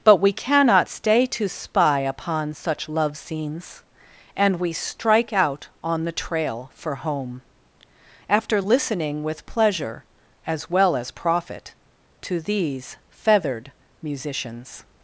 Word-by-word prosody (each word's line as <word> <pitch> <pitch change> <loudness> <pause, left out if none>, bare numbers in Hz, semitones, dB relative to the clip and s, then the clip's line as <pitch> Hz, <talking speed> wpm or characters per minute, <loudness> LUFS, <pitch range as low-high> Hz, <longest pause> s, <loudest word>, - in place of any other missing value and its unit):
But 215 -1 +11
we 200 +2 +4
cannot 280 +3 +5
stay 225 +3 +3
to 225 -5 -2
spy 170 -6 +2
upon 150 +3 -3
such 155 0 -4
love 155 -1 -1
scenes, 155 +1 -8 0.5
and 195 -3 +3
we 175 -2 -1
strike 225 +7 +2
out 155 -9 +1 0.2
on 165 0 -1
the 170 - -2
trail 150 -7 -4
for 155 -3 -5
home, 135 -4 -5 0.8
after 210 0 +2
listening 195 - 0
with 155 0 -5
pleasure, 195 - 0 0.4
as 160 0 -4
well 185 0 +4
as 125 0 -5
profit, 170 0 -3 0.5
to 175 -2 -3
these 160 -9 -3
feathered 140 - +1 0.3
musicians. 135 -5 -7
165 Hz, 125 wpm, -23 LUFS, 145-200 Hz, 0.8 s, But